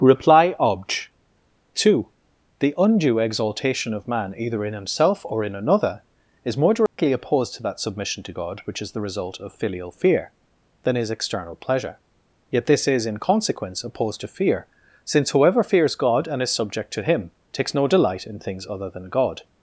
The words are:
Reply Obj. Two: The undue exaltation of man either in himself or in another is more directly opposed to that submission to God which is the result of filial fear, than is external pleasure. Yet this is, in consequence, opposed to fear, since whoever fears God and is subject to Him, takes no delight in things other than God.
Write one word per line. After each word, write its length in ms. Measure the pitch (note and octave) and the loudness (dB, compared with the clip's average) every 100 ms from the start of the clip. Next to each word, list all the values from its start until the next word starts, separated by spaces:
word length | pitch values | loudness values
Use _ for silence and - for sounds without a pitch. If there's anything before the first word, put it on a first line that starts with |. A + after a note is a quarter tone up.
Reply 540 | C3 C3 - D#3+ F3 - | 8 8 8 8 6 2
Obj. 520 | B2 F#2 F#2+ - - _ _ _ _ _ _ | 0 0 -6 -8 -8 _ _ _ _ _ _
Two: 340 | - G#3+ D#3+ - _ _ _ _ _ | 2 4 4 0 _ _ _ _ _
The 140 | C#3+ | -2
undue 440 | C#3+ G3+ A3+ D3+ A2 | 2 4 4 4 2
exaltation 760 | A2+ A2 G#2+ G#2 C3+ C3 A#2+ | 0 0 -2 0 -2 -2 -4
of 140 | G#2+ G#2+ | -6 -4
man 260 | A#2 G2 | -4 -4
either 300 | F#2+ A2+ A2+ | -6 -4 -2
in 80 | G#2 | -4
himself 500 | G#2 F#2+ - E3 G3+ | -6 -8 0 0 0
or 200 | - A2+ | -4 -4
in 100 | G#2 | -4
another 480 | G2+ A2 G#3 G2 G2+ _ _ _ _ | -4 0 2 0 -4 _ _ _ _
is 140 | B2+ A#2 | -6 0
more 160 | E3 | 2
directly 380 | A3+ G#3+ - D3+ | 2 0 0 0
opposed 420 | B2+ - C#3+ A#2+ | 0 0 0 0
to 100 | - | -6
that 160 | A2 - | -8 -6
submission 440 | A2+ G2+ G2 - | -8 -6 -6 -8
to 100 | F#2+ | -10
God 300 | F2+ E2+ G2 | -8 -8 -8
which 180 | - - | -10 -10
is 120 | G#2 | -8
the 80 | A2+ | -6
result 400 | G#2 F#2+ F#2 - | -6 -6 -8 -10
of 160 | G2+ - | -14 -6
filial 340 | A2 F2+ F2+ | -6 -6 -10
fear, 400 | _ F#3 C#3 E2 _ _ _ _ _ | _ 2 2 -2 _ _ _ _ _
than 100 | B2+ | -2
is 160 | B2 A2 | 0 -2
external 460 | A2+ - G2+ E2+ E2 | -4 -4 -6 -8 -10
pleasure. 420 | - C3 G2 - _ _ _ _ _ | -2 -2 -2 -12 _ _ _ _ _
Yet 180 | B2 A#2 | -2 2
this 200 | C#3+ - | 2 2
is, 200 | C3 A2+ | 0 -2
in 100 | G#2 | -4
consequence, 680 | - G#3+ - - F#2 F#2 | 0 0 0 -4 -6 -8
opposed 380 | A2+ - A2+ - | -12 -4 -4 -4
to 80 | - | -12
fear, 400 | - F#3+ F#2+ - _ _ _ | -2 0 0 -4 _ _ _
since 280 | - D3+ C#3 | 0 0 2
whoever 340 | C#3 D3+ A#3 | 4 4 4
fears 320 | G3+ F#3 D3+ - | 2 2 2 2
God 320 | C3 A#2+ D#3+ | 2 2 0
and 120 | C3+ | -4
is 100 | B2 | -4
subject 420 | - G#2+ A2 - | -2 -4 -6 -6
to 100 | - | -6
Him, 280 | A2+ D#3 F2 _ _ | 0 -2 -2 _ _
takes 240 | - - | -6 -2
no 140 | C#3+ C#3 | 0 2
delight 360 | D#3+ B2+ F#2+ | 4 2 0
in 140 | - G#2 | -10 -10
things 260 | - F#2+ F#2+ | -8 -8 -8
other 220 | G2 F#2+ | -8 -8
than 200 | F#2 F#2 | -10 -6
God. 320 | B2+ A#2+ D#2+ - _ | -2 -2 -4 -18 _